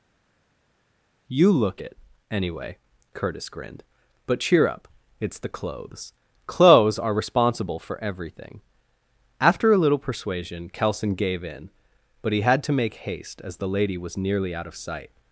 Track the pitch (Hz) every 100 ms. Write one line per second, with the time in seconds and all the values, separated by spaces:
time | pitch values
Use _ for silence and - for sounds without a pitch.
0 | _ _ _ _ _ _ _ _ _ _
1 | _ _ _ 131 190 165 101 - 73 -
2 | - _ _ 107 87 80 62 - _ _
3 | _ - 95 78 - - 58 - _ _
4 | _ _ - 123 - 170 110 - - _
5 | _ _ 107 - - - 90 64 50 -
6 | - _ _ _ - - 180 139 107 107
7 | 120 104 - 123 120 117 92 82 - -
8 | 104 90 82 - - - _ _ _ _
9 | _ _ _ _ 143 180 220 202 151 139
10 | - 117 104 90 87 87 85 - 110 104
11 | 107 95 98 90 85 69 80 _ _ _
12 | _ _ 113 107 113 135 - 139 113 -
13 | - 87 - - 98 - 95 98 104 90
14 | 87 95 95 101 95 85 82 - - 78
15 | - _ _